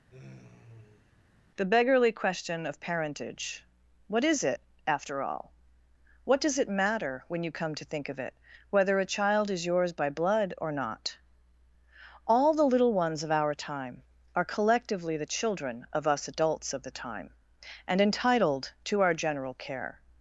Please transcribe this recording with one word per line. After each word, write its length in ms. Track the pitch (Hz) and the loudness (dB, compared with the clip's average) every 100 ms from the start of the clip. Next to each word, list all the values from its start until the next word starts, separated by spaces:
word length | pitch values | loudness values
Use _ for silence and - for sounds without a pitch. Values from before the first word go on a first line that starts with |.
| _ 131 135 131 123 120 117 113 - - _ _ _ _ _ - | _ -20 -20 -20 -20 -20 -20 -20 -20 -20 _ _ _ _ _ -2
The 140 | 190 | 4
beggarly 420 | 226 247 262 233 | 6 6 6 4
question 540 | 220 196 175 - 165 160 | 2 -2 -2 -6 -4 -4
of 140 | 151 | -6
parentage, 840 | - 170 156 143 113 - - - _ _ _ _ - | -4 -4 -4 -6 -10 -8 -12 -12 _ _ _ _ -4
what 160 | 220 | 0
is 180 | 302 285 | 2 2
it, 200 | 147 - _ _ - | 0 -2 _ _ -2
after 360 | 143 - 139 | -2 -2 -6
all? 300 | 107 71 - - - - _ _ _ - | -4 -6 -10 -20 -20 -20 _ _ _ -14
What 160 | - 269 | 0 2
does 180 | 311 269 | 2 0
it 80 | 240 | 0
matter, 600 | 196 196 220 151 131 - | 2 0 0 -4 -6 -6
when 160 | 170 | -4
you 80 | 170 | -4
come 220 | - 160 | -4 -4
to 100 | 151 | -6
think 240 | 156 156 139 | -6 -6 -6
of 100 | 131 | -8
it, 140 | 123 _ - - - | -8 _ -20 -20 0
whether 280 | 202 190 196 | 2 4 2
a 140 | 190 | 0
child 380 | - 202 208 208 | 0 2 2 0
is 160 | 185 175 | -2 0
yours 260 | 180 180 | 0 0
by 160 | 165 143 | 0 -4
blood 460 | 143 175 220 190 - | 0 0 0 -2 -4
or 160 | 160 | -6
not? 420 | 147 117 - - - _ _ _ _ _ _ _ - - - - | -4 -4 -6 -10 -12 _ _ _ _ _ _ _ -20 -20 -10 2
All 280 | 233 294 | 4 4
the 120 | 311 285 | 6 4
little 280 | 240 247 | 6 4
ones 280 | 202 165 156 | 4 0 -2
of 80 | 156 | 0
our 240 | 156 151 | 2 2
time 480 | 147 - 143 131 - _ _ _ | -2 -6 -8 -8 -12 _ _ _
are 120 | 180 175 | -4 -2
collectively 720 | - 214 240 - 196 170 156 | 0 2 2 0 -6 -4 -4
the 80 | 151 | -4
children 600 | - 226 190 139 117 127 | -2 -2 -2 -6 -8 -6
of 140 | 151 151 | -2 0
us 200 | 143 - | 0 -2
adults 460 | 143 160 151 - | 0 0 0 -6
of 120 | 135 | -8
the 60 | 131 | -10
time, 440 | - 127 104 73 _ _ _ - - - | -10 -10 -10 -12 _ _ _ -20 -16 -2
and 140 | 185 | 2
entitled 720 | 208 202 247 247 170 135 - _ | 2 2 2 4 2 0 -6 _
to 180 | - 208 | -4 2
our 100 | 185 | 2
general 400 | 165 160 143 131 | 2 -2 -2 -6
care. 480 | 127 - 131 87 - _ - | -10 -10 -8 -8 -12 _ -20